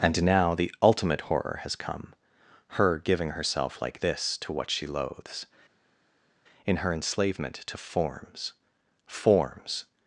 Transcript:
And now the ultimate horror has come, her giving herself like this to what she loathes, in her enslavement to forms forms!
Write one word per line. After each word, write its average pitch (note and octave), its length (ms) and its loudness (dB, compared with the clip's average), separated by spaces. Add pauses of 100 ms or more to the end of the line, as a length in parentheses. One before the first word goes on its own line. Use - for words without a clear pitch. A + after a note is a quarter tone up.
And E2+ 220 2
now F2+ 320 4
the F2 160 -2 (100)
ultimate G#2 400 4
horror - 400 -2
has - 140 -8
come, - 380 -10 (560)
her F2+ 280 4
giving E2 340 0
herself D2 520 -4
like - 180 -6
this - 420 -2
to - 120 -8
what C2+ 180 -4
she - 160 -4
loathes, - 600 -8 (1200)
in F#2 100 2
her F2 160 0
enslavement E2 760 -4
to - 100 -12
forms - 760 -6 (520)
forms! - 800 2 (220)